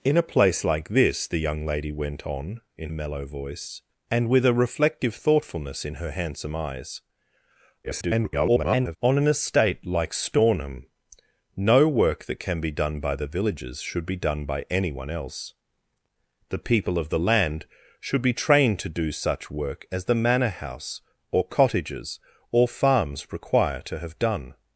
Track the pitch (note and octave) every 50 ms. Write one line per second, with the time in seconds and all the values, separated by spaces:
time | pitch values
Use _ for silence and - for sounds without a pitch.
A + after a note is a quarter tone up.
0 | _ - D3 E3+ E3 - - C3+ G#2 F#2 E2+ - - F2+ D#2 D#2 D#2 - G#2 C3
1 | B2 D#2+ C2+ - - - - E2 D#2 D2+ D#2 D#2 D#2 D#2 D2+ D2+ D2 D2+ D2 D2
2 | D2 D2 D2 C#2+ - D#2 C#2+ C#2 C#2+ F2 A2 A2+ _ _ _ - D#2+ D2+ D#2+ D#2
3 | D2+ D2 D2 C#2+ C#2 C#2 D2 C#2+ C#2 C#2 C#2+ - - - - - _ _ _ _
4 | _ _ A#2+ A#2 A#2+ A2+ B2+ C3 A#2+ B2+ A#2+ A#2+ B2 A#2 - - D3 D#3 - _
5 | - A#2+ - - - D3+ D#3 D3+ - - - E2 D2 C#2 C#2 - - D2 D2+ C#2
6 | E2 D#2 C#2 F#2 F2 D#2+ C#2+ - - D#2 D#2 D#2+ D#2+ C#2+ C2+ C2 C2 - - -
7 | _ _ _ _ _ _ _ _ _ _ _ _ _ _ _ _ _ - - -
8 | - F2 A2 A#2 A2 - - - D#2+ F#2+ A#2+ A#2+ A2+ E2 G#2+ B2+ B2+ - E2 _
9 | - B2 C3+ C#3+ C#3+ D3+ D3+ - - - - C#3+ A2+ G2+ E2+ - - F2 F2+ E2+
10 | E2 - - - - - - A2+ A2 A#2 G#2 D#2+ C#2 C#2 C2+ B1+ C2+ _ _ _
11 | _ _ - _ _ _ _ _ _ _ _ G2 G2 G#2 A#2 C3 D3+ D#3+ C#3+ A#2
12 | F#2+ D#2+ D2+ - - - - - - G2 F2 E2 D#2 D#2+ D2 D#2 D2+ D2+ D2+ C#2+
13 | C#2 D2 C#2 C#2 D2+ C#2+ D#2+ F2+ G#2+ A2 E2+ C#2+ B1+ B1 B1 - - - - F2
14 | E2 F2+ F#2+ F2+ - D#2 D2 D2 D2 C#2+ C#2 C#2+ C2+ _ E2+ F#2+ G2 E2 C#2 C2+
15 | C2 C#2+ E2 E2 C#2 C2 - - - - _ _ _ _ _ _ _ _ _ _
16 | _ _ _ _ _ _ _ _ _ _ - F2 _ - A#2+ A2 - - F2+ E2+
17 | D#2+ D#2 E2+ D#2+ E2+ G#2 A2+ A2 F2+ D2+ D#2 D#2 - _ _ _ _ _ _ _
18 | - - - C3 A#2+ B2+ A#2+ - - - D3 D3 C#3+ A#2 G2+ - - F#2 D#2+ F2
19 | D#2+ D#2 D2 - - E2+ D2 - - - D2+ D2+ D2 C#2 C#2+ _ - _ F#2 F#2
20 | F2+ - A#2+ A#2 A2+ A#2+ B2 B2+ C3 A2 F#2 - - C#2 B1 - - - - -
21 | _ _ _ _ _ _ - F#2 F2+ _ - - C3+ A#2+ - F#2 D#2+ - C#2 B1
22 | A#1 - - - _ _ _ _ _ _ - A#2+ B2 A#2+ - - - C3+ C3+ A#2
23 | E2+ D2 C#2+ - - _ - E2 - - - B2 G2 D2+ C2+ B1+ - - F2 D#2
24 | F2 E2 - _ A#2 A2+ G#2+ D2+ C2+ B1 - _ _ _ _